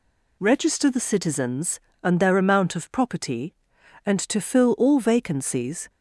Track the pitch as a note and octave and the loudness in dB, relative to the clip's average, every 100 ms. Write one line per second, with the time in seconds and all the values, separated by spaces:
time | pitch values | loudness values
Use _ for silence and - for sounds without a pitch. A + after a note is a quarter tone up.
0 | _ _ _ _ G3 C#4+ D#4+ - C#4+ B3 | _ _ _ _ 0 2 0 0 0 0
1 | - G3+ F3 C#3+ B2 B2+ E3+ - _ _ | -2 -2 -2 -2 -2 -4 -6 -8 _ _
2 | F#3 F3 F#3+ F#3+ F#3+ G3 F3+ F3 - - | 0 2 4 4 4 2 2 -4 -6 -4
3 | B3 E3 - A#2 D3 _ _ _ _ - | -2 -4 -6 -6 -8 _ _ _ _ -8
4 | - G3 - G#3+ - B3+ B3 - B3+ C#4+ | -2 -2 -2 -4 0 2 2 2 2 2
5 | A3 A#3 - C#3 - C3 A#2+ E3 - _ | 2 0 0 -6 -4 -4 -4 -8 -14 _